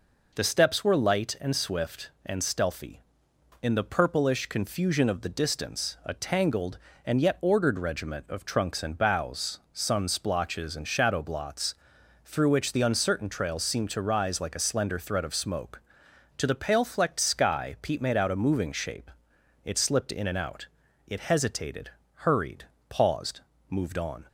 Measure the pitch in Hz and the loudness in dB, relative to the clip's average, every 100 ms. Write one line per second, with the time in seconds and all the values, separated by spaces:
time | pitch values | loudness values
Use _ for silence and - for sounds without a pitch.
0 | _ _ _ - 107 - 160 - 202 180 | _ _ _ -2 0 6 4 4 2 4
1 | 104 101 110 - 139 135 - 87 80 - | 4 2 0 -4 -4 -2 -2 -2 -2 -6
2 | - _ - 95 - - 95 - 58 50 | -18 _ -8 -4 -4 0 0 0 -14 -16
3 | _ _ _ _ _ - 123 107 101 - | _ _ _ _ _ -4 0 0 0 2
4 | 175 160 135 127 - 117 98 - 185 147 | 2 4 2 0 -2 -4 -2 -2 0 4
5 | 123 98 90 - 151 - 62 57 - - | 2 2 -4 -2 -2 -2 -6 -6 -8 -8
6 | - - - 185 185 110 90 - - - | -10 -8 -2 2 2 2 -4 -8 -18 -12
7 | - 123 170 - 180 208 165 95 85 78 | 0 2 2 2 2 4 2 0 -2 -4
8 | 80 73 - 98 - 113 92 - 80 80 | -6 -8 -8 -10 -2 0 0 -2 -6 2
9 | 107 90 67 65 - - _ - - 110 | 2 2 -2 -6 -8 -8 _ -6 0 2
10 | 90 - 104 87 82 - 82 82 78 - | 2 -2 0 0 0 -4 -6 -8 -4 2
11 | 120 92 76 76 71 - - - _ _ | 2 2 -4 -6 -8 -6 -8 -8 _ _
12 | - _ - - 147 143 - 123 120 113 | -20 _ -8 2 4 4 2 2 2 2
13 | - 202 101 - 90 82 - 120 104 - | 0 0 -4 -4 -4 -2 -2 -2 -2 -2
14 | 98 107 95 90 82 82 - 113 104 90 | 0 0 0 -2 -6 -4 -2 0 0 -2
15 | - 101 80 - 107 85 58 - _ - | -2 -2 -2 -4 -4 -4 -6 -16 _ -20
16 | - - _ - 131 131 - 220 240 - | -20 -20 _ -4 -2 0 2 2 2 0
17 | 175 - - - 113 85 65 - - 156 | 0 2 -2 4 2 2 -4 -10 -4 -2
18 | 127 110 95 95 123 147 80 - - 58 | 2 2 2 2 2 2 0 -4 -6 -8
19 | - - _ _ _ _ - 101 - 139 | -16 -20 _ _ _ _ -6 -2 2 0
20 | - - 101 92 76 - - _ _ _ | 0 -4 -2 0 -4 -8 -18 _ _ _
21 | _ 101 - 165 127 - 73 - - - | _ -8 0 2 2 -2 -8 -8 -14 -20
22 | _ - 165 131 73 - - _ _ - | _ -2 2 2 0 -8 -20 _ _ 4
23 | 104 60 - - _ _ _ 95 87 90 | 4 4 -6 -10 _ _ _ -2 -2 -4
24 | 82 62 - | -6 -8 -14